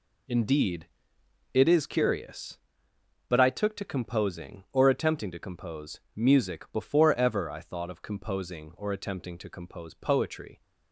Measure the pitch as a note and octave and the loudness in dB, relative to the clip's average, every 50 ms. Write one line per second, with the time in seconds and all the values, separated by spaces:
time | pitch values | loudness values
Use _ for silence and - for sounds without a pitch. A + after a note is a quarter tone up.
0 | _ _ _ _ _ - A#2+ A#2+ A2+ G#2 C3+ D3 B2 F#2 F2 E2 - _ _ _ | _ _ _ _ _ 0 0 0 4 4 4 4 4 2 0 -4 -8 _ _ _
1 | _ _ _ _ _ _ _ _ _ _ - B2+ C3+ D#3+ F3 E3 - - - E3 | _ _ _ _ _ _ _ _ _ _ 4 4 6 6 6 2 2 0 0 0
2 | - F#3 G#2 D2 A#1 - - - - - - _ _ _ _ _ _ _ _ _ | 2 2 0 -2 -6 -12 -14 -14 -14 -14 -16 _ _ _ _ _ _ _ _ _
3 | _ _ _ _ _ _ A#2+ B2 B2+ C3 B2+ - - G#3 - - G3 - - C3+ | _ _ _ _ _ _ 4 6 6 4 4 0 -2 -2 -2 -4 -10 -4 -4 -4
4 | A#2 - - A2+ G#2+ G2 F2 E2+ D2+ - - F2+ - _ - C3 C3 C3+ B2+ - | -4 0 0 0 0 0 -2 -6 -12 -12 -14 -16 -18 _ 2 4 4 4 4 4
5 | - D#3+ D#3+ D#3 A2+ F#2+ E2 E2+ - G2+ F2+ - - F2 D#2+ D#2 D2+ D2 - - | 0 0 0 0 -4 -8 -8 -8 -10 -10 -10 -8 -8 -8 -8 -8 -10 -12 -14 -18
6 | _ _ _ G#2 A2+ B2+ C#3 C#3 G#2+ F#2 E2+ - - _ - A2 - _ - D3 | _ _ _ 0 4 6 6 6 4 0 -6 -8 -10 _ -6 -6 -4 _ 2 4
7 | D#3+ D#3 - - B2+ B2 A2 G#2 E2+ D2+ D2 D#2 - _ F#2 F2 F2 F2+ F2 _ | 4 4 4 2 0 0 0 -2 -4 -4 -8 -10 -10 _ -6 -6 -6 -6 -8 _
8 | - - G#2 F#2+ - - G2 G2 F#2 F2 F2+ D#2+ D2+ D#2 D#2 - G2+ G2+ G2 G2 | -8 -8 -8 -6 -4 -4 -4 -4 -4 -6 -10 -12 -12 -14 -14 -8 -6 -6 -6 -4
9 | - G2+ G2 F2+ - F#2 F2 E2+ - F2+ - G2 F2 - - F2+ E2 E2 - _ | -6 -6 -6 -6 -8 -10 -12 -10 -12 -14 -12 -12 -12 -10 -10 -12 -12 -12 -14 _
10 | - - C#3+ C3+ A2 - - - D#2 - - _ _ _ _ _ _ _ | -2 0 0 0 0 -2 -6 -14 -14 -16 -18 _ _ _ _ _ _ _